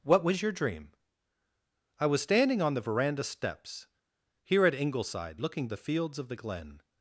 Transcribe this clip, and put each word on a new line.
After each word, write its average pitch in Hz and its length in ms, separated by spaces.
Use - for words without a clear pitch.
"What 165 200
was 175 180
your 214 100
dream?" 92 420
"I 151 80
was 143 160
standing 247 360
on 156 140
the 127 80
veranda 131 420
steps, - 640
here 190 240
at 147 80
Ingleside, 107 640
looking 143 300
the 107 100
fields 156 400
of 131 120
the 123 60
Glen. 82 460